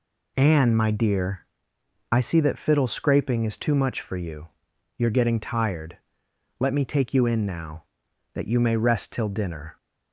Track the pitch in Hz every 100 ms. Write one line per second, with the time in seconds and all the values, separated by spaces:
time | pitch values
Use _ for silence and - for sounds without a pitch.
0 | _ _ _ - 143 156 123 113 110 107
1 | 110 98 92 95 _ _ _ _ _ _
2 | _ 123 - 165 143 - - 147 127 -
3 | - 143 139 120 110 - - 143 135 -
4 | - 92 85 76 80 _ _ _ _ -
5 | 117 117 120 113 - 117 110 85 80 -
6 | _ _ _ _ _ _ 131 143 135 147
7 | 127 135 120 113 104 87 80 78 _ _
8 | _ _ _ - - 120 120 113 117 117
9 | - - 107 98 95 78 76 - _ _
10 | _